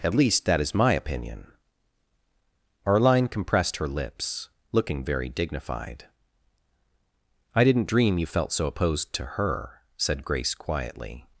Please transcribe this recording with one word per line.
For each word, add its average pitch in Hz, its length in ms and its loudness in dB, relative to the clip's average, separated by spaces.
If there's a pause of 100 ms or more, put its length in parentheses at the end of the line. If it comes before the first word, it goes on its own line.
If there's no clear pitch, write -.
At 87 120 0
least 131 300 2
that 82 160 4
is 71 120 -2
my 113 200 4
opinion." 60 580 -6 (1300)
Arline 123 420 6
compressed 101 500 0
her 78 100 -4
lips, - 640 -8 (220)
looking 76 320 -2
very 65 260 -4
dignified. 67 760 -8 (1500)
"I 117 100 6
didn't 123 240 4
dream 110 300 4
you 82 80 2
felt 78 260 -2
so - 140 -2
opposed 78 480 -2
to 64 120 -6 (120)
her," 67 460 -4 (140)
said 69 280 -4
Grace 65 300 -4
quietly. 60 720 -8 (140)